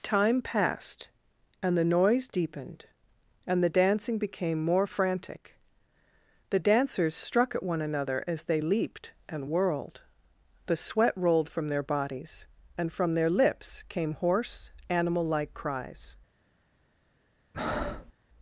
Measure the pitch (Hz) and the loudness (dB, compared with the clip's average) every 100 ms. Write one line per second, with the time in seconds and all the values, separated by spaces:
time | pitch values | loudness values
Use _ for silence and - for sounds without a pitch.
0 | - 202 208 254 - 220 180 - - - | 2 2 4 2 0 2 2 0 -8 -12
1 | - _ _ _ _ _ 185 175 170 175 | -16 _ _ _ _ _ 0 2 4 4
2 | 190 254 254 180 160 147 127 - - _ | 4 2 0 -2 -2 -6 -12 -16 -20 _
3 | _ _ _ _ - 180 175 180 185 208 | _ _ _ _ -2 2 4 4 4 2
4 | - 220 202 - 165 160 160 180 196 - | 0 -4 -4 -4 -2 0 2 2 0 0
5 | 185 185 - - - _ _ _ _ _ | 0 0 -6 -14 -18 _ _ _ _ _
6 | _ _ _ _ _ 190 190 220 277 - | _ _ _ _ _ 2 6 4 4 0
7 | 160 - - 240 254 - 185 165 151 147 | 0 0 0 2 2 0 -2 -2 -2 -2
8 | 135 131 - 160 - 156 156 220 180 - | -2 -2 -2 -6 -2 0 2 0 0 -6
9 | - _ - 151 135 165 190 143 - - | -20 _ -10 -8 -2 0 0 -2 -6 -16
10 | _ _ _ _ _ _ - 165 - 220 | _ _ _ _ _ _ -2 -2 0 2
11 | 233 - 175 165 156 - 151 143 143 147 | 2 2 4 4 2 -4 -2 -2 0 -2
12 | 139 131 160 - - - - - 165 - | -2 -6 -10 -14 -16 -20 -14 -6 -4 0
13 | 175 165 165 190 262 - - - - 185 | 0 2 2 4 2 2 -12 -14 -8 -4
14 | 156 151 175 196 240 - - - - 175 | -4 0 0 0 -2 -10 -12 -18 -4 0
15 | 170 175 160 151 151 - 151 131 127 - | 0 0 0 -2 -4 -6 -6 -6 -8 -6
16 | - - _ _ _ _ _ _ _ _ | -6 -6 _ _ _ _ _ _ _ _
17 | _ _ _ _ _ - - - - - | _ _ _ _ _ -6 -4 -2 -4 -8
18 | - _ _ - | -14 _ _ -20